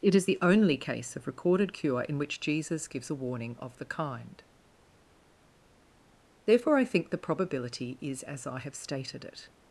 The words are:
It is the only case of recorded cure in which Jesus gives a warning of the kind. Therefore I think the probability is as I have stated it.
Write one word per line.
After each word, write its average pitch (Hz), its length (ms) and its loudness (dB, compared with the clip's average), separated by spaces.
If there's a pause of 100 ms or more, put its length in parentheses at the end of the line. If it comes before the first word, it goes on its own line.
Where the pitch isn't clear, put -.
It 190 140 6
is 190 100 6
the - 180 2
only 180 360 6
case 120 380 -6
of 139 120 -8
recorded 180 460 2
cure 123 300 0
in 147 140 -2
which 143 220 -4
Jesus 156 480 -4
gives - 220 -10
a 151 60 -2
warning 120 420 -6
of 123 200 -14
the 139 80 -10
kind. 127 560 -8 (2000)
Therefore 247 320 6
I 262 80 4
think - 240 0
the 180 80 -2
probability 131 840 -4
is 135 220 -6
as 135 220 -10
I 127 140 -8
have 135 160 -12
stated - 500 -8
it. - 240 -16 (220)